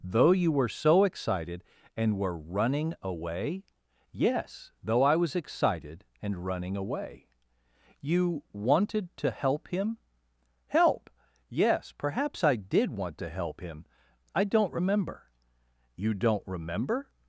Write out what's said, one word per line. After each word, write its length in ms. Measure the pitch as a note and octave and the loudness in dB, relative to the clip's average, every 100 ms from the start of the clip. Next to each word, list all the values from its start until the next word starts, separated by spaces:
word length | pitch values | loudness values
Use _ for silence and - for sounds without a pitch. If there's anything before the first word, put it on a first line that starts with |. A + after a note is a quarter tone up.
"Though 280 | F#2 A2 D3 | 0 4 6
you 200 | F#3+ F3 | 6 4
were 180 | C#3+ A#2+ | 2 0
so 340 | - D#3 F3 | 2 4 6
excited 600 | G3 - - F#2+ D#2+ F2 _ _ - | 4 0 -2 -2 -2 -8 _ _ -14
and 220 | - A2+ G2 | -2 0 0
were 200 | F#2+ E2+ | -2 -4
running 580 | D#2 F#2 A#2+ C#3+ D#3+ E3+ | -4 -2 0 0 -2 -4
away?" 640 | F#2+ E2+ E2 E2+ A#2 F#3+ - _ _ _ _ | -6 -4 -4 -4 -4 -6 -12 _ _ _ _
"Yes, 600 | F#2+ F3+ B3+ - - - _ | -2 0 0 -6 -16 -20 _
though 200 | - A#2 | 0 2
I 120 | C#3 | 4
was 200 | D#3+ E3+ | 4 0
excited 720 | F3+ - - C3 E2+ D2 E2 _ _ | -2 -8 -2 0 0 -8 -14 _ _
and 220 | G#2 F#2 | -6 -4
running 320 | F2+ F#2 F2+ | -2 -4 -4
away." 520 | G2 G2 D#3+ - - _ _ _ _ _ _ _ _ | -4 -4 -6 -8 -14 _ _ _ _ _ _ _ _
"You 440 | C3+ F3 F3+ E3 _ | -2 2 2 -2 _
wanted 640 | G#2 G#2+ D#3 G#3 G#3+ F3+ - | -4 2 4 4 -2 -4 -2
to 140 | C3 | -4
help 360 | - C3+ D3+ - | 0 0 0 -4
him?" 300 | F3+ G#3 A3+ _ _ _ _ _ _ _ | -4 -2 -6 _ _ _ _ _ _ _
"Help!... 420 | D#4 F4 - - _ _ _ _ | 4 4 2 -10 _ _ _ _
Yes, 420 | B2 A3+ D3+ - | 0 2 2 -4
perhaps 520 | - C#3+ E3 D4 - | -6 -4 -2 -4 2
I 120 | D#3 | 2
did 360 | A#2+ F#2+ E3+ A#3 | 2 2 2 2
want 260 | G#2 F2+ D#2 | -2 -4 -4
to 100 | E2+ | -6
help 320 | E2+ E2 - | -2 -4 -4
him.... 260 | F2 D#2 - _ _ _ _ | -10 -10 -14 _ _ _ _
I 100 | E3 | -2
don't 280 | G3+ A3 F#3+ | 2 2 2
remember." 600 | C3 F#3 G#3 F3+ - _ _ _ _ _ _ _ - | 0 0 0 -2 -8 _ _ _ _ _ _ _ -4
"You 180 | G#2+ | -2
don't 340 | G2+ A#2 G#2+ - | 2 2 0 -2
remember? 640 | F#2 E2 F2+ C#3 B3+ C#4 _ | -6 -4 -4 -2 -4 -6 _